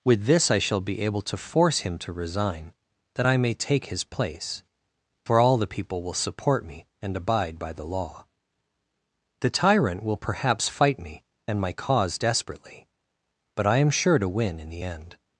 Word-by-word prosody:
With 120 -5 +4
this 160 +6 +6
I 105 - +4
shall 100 0 +1
be 100 +3 -5
able 105 0 -1
to 100 - -5
force 160 - +3
him 90 -4 -5
to - - -8
resign, 85 -1 -5 0.4
that 125 - +1
I 130 0 +5
may 120 -2 +2
take 140 +3 0
his 90 0 -4
place, - - -5 0.6
for 115 - +4
all 125 +2 +6
the 105 - 0
people 95 -2 -7
will 90 -1 -7
support - - 0
me - - -16 0.2
and 95 -2 -5
abide 95 -4 -1
by 80 -1 -8
the 80 -1 -12
Law. 90 0 -7 1.1
The - - +1
tyrant 185 - +3
will 110 -1 -2
perhaps - - 0
fight 140 -2 +2
me 75 -3 -15 0.2
and 105 -2 -2
my 90 -2 -2
cause 100 -8 0
desperately, - - -3 0.7
but 105 - -1
I 105 +5 +5
am 145 +2 +5
sure 155 +2 +4
to 95 - -1
win 100 -4 -2
in 80 0 -14
the 85 +2 -10
end." 85 -1 -10
100 Hz, 185 wpm, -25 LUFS, 90-120 Hz, 1.1 s, this